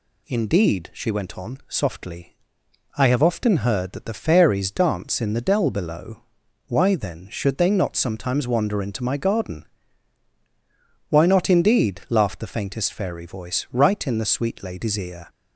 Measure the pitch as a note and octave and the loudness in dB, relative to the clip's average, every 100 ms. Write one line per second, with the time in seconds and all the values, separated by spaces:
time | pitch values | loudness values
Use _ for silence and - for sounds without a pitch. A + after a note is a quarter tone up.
0 | _ _ _ B2 G#2+ F3 G#3+ F#2+ E2+ - | _ _ _ -4 2 4 4 2 -4 -6
1 | A#2 G2+ F#2+ - F#2+ C3 - - C3 - | -4 -2 -4 -8 -10 -12 -10 -2 -2 -2
2 | F2+ E2+ - _ _ _ _ _ _ - | -10 -12 -14 _ _ _ _ _ _ 0
3 | C3 B2 D#3+ - A#3 E3+ A#2 G2+ F#2 - | 2 4 2 2 0 2 2 0 -2 -8
4 | - - - F3 D#3+ G2 F#2+ - F3+ F2+ | -10 -6 2 4 4 2 -2 0 0 0
5 | - - G#2 A2+ A#2+ G#3 D#3+ G2 E2+ E2 | -4 -4 -2 -2 0 2 2 -2 -6 -8
6 | - A2 _ _ _ _ _ A#2+ F#3+ F3 | -12 -14 _ _ _ _ _ 2 2 0
7 | F#2 D#2+ F#2+ - C#3 C3+ F3 G3+ C#3+ - | -4 -8 -12 -2 -2 2 2 2 0 0
8 | B2+ G#2+ B2+ C3+ B2 A#2 G#2+ G#2 G2 G2 | -4 -2 -2 -2 0 0 0 -2 -4 -4
9 | B2 C#3 F#3+ A3 - D#2 - _ _ _ | -4 -2 0 0 -4 -10 -12 _ _ _
10 | _ _ _ _ _ _ _ _ _ _ | _ _ _ _ _ _ _ _ _ _
11 | _ D3+ F3 F#3+ - F3 F3 A#3+ A2+ F2 | _ 4 6 4 4 4 6 4 2 -2
12 | - A2+ G2+ - A2 A#2 G2+ A2+ - - | 0 2 2 -2 -6 -4 -6 -6 -6 -6
13 | F#2+ E2+ E2+ F#2+ F2 - - A#2+ D3+ G3+ | -6 -6 -10 -12 -6 -6 -4 2 2 2
14 | - A2+ A2 - A#2 - F#2+ F2+ A2 G2+ | -2 -2 -2 -2 -2 -4 -10 -4 -4 -4
15 | F2+ F2 F2 _ _ | -6 -10 -18 _ _